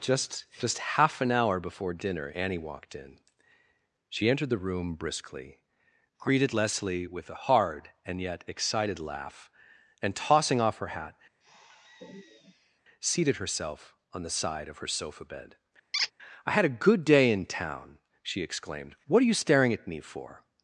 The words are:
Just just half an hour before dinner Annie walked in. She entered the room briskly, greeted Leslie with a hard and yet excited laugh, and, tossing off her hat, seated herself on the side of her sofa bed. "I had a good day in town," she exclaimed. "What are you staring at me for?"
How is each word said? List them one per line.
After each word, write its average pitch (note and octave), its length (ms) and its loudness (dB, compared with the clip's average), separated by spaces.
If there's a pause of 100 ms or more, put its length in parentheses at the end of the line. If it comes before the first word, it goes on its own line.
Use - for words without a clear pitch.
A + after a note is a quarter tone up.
Just - 460 -2 (120)
just - 200 -2
half - 420 2
an B2 100 2
hour A#2 280 4
before F2+ 340 -6
dinner E2+ 400 -4
Annie F2+ 320 -4
walked D2 300 -12
in. C#2 240 -16 (920)
She G#2+ 200 0
entered C#3 200 0
the G2 160 0
room F2+ 300 -2
briskly, C#2+ 640 -8 (580)
greeted C3+ 360 2
Leslie G2+ 520 0
with F2 280 -10
a - 160 -10
hard F2+ 420 2 (160)
and F#2 160 -6
yet F2+ 240 -6
excited G2+ 540 -2
laugh, C#2+ 500 -10 (500)
and, G2 160 -2
tossing D3+ 460 4
off A2 160 2
her F#2 160 -8
hat, D#2+ 220 -10 (1800)
seated D3 380 0
herself E2 580 -6 (160)
on F2+ 120 -8
the E2 140 -6
side D#2 300 -4
of D2+ 120 -16
her - 80 -8
sofa - 360 -8
bed. C2+ 320 -14 (880)
"I - 60 -2
had G3+ 140 4
a B2+ 140 0
good F#3+ 260 6
day C#3 260 8
in F#2+ 160 2
town," C#2+ 520 -8 (260)
she - 180 -6
exclaimed. D2 540 -8 (100)
"What G#3 160 6
are A#3 80 4
you G#3 60 2
staring C3+ 360 4
at - 140 -6
me D#2+ 140 -6
for?" - 420 -14 (220)